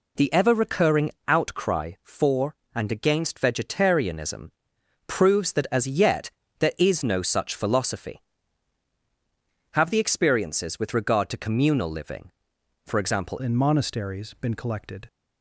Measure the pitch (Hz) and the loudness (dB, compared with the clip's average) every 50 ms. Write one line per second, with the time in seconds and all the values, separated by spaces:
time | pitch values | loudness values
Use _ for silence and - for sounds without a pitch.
0 | _ _ _ - 143 139 - 160 190 233 240 214 220 - - - 175 156 151 151 | _ _ _ 0 0 4 4 4 4 4 4 4 0 -2 0 2 2 4 4 2
1 | 147 151 _ _ _ - 147 165 135 - - - - - 90 80 76 82 90 _ | 0 -2 _ _ _ 0 2 2 2 -2 -8 -6 -2 -2 -2 -2 -2 -6 -12 _
2 | _ - - - 151 143 135 131 131 147 - _ _ _ _ 120 110 101 110 107 | _ -20 -4 0 2 2 2 2 -2 -4 -6 _ _ _ _ -6 -4 -2 -4 0
3 | - 151 151 156 165 - - - - 127 117 - 113 - - - 196 190 180 160 | 2 2 2 2 -2 -4 -4 0 -2 0 0 -2 -6 -6 -2 0 2 2 4 2
4 | 120 92 80 78 76 - - 52 - 80 _ _ _ _ _ _ _ _ _ _ | 0 -2 -4 -6 -8 -8 -8 -10 -14 -16 _ _ _ _ _ _ _ _ _ _
5 | _ - - - 185 190 202 208 185 - - 151 143 - 135 127 120 135 135 156 | _ -12 0 4 4 4 4 2 0 -2 -4 -4 -4 0 -2 -2 -2 -2 2 2
6 | 208 185 95 78 - - _ _ _ _ _ _ 160 156 - - 180 196 180 - | 2 2 2 0 -6 -14 _ _ _ _ _ _ 0 0 2 4 2 2 4 2
7 | - 117 95 92 90 - - 101 - - - - - 101 117 131 123 - - - | 0 0 0 0 0 -2 -2 -2 -4 -4 -6 -4 -2 0 0 0 0 -2 -8 -8
8 | - - 50 - _ _ _ _ _ _ _ _ _ _ _ _ _ _ _ _ | -10 -14 -14 -14 _ _ _ _ _ _ _ _ _ _ _ _ _ _ _ _
9 | _ _ _ _ _ _ _ _ _ _ _ _ _ _ - 151 160 165 226 220 | _ _ _ _ _ _ _ _ _ _ _ _ _ _ 0 0 0 2 0 0
10 | 214 - - - 175 151 131 113 98 78 73 - 90 82 - - 110 - - 117 | 0 0 0 2 2 2 2 2 0 -4 -6 -6 -6 -8 -6 -6 -6 -2 -2 -2
11 | 104 - 117 104 98 - - - - 110 110 117 139 156 151 127 95 80 80 78 | 0 2 0 0 0 -2 -6 -8 -4 -2 0 2 2 2 2 0 -2 -2 -6 -8
12 | 73 - 71 50 50 - _ _ _ _ _ _ _ _ _ _ _ - - 107 | -8 -10 -12 -12 -12 -18 _ _ _ _ _ _ _ _ _ _ _ -4 -2 -2
13 | 95 - 113 101 90 - - - 131 120 117 123 135 143 151 147 131 - - 117 | 0 0 -2 -2 -2 -4 -8 -6 -2 -2 0 2 4 4 4 2 2 0 -4 -6
14 | 101 98 95 98 107 - - _ - 120 110 - - 120 110 101 - - 101 98 | -6 -6 -8 -10 -10 -14 -12 _ -4 -4 -4 -4 -4 -6 -6 -6 -8 -12 -14 -14
15 | 110 - _ _ _ _ _ _ | -14 -18 _ _ _ _ _ _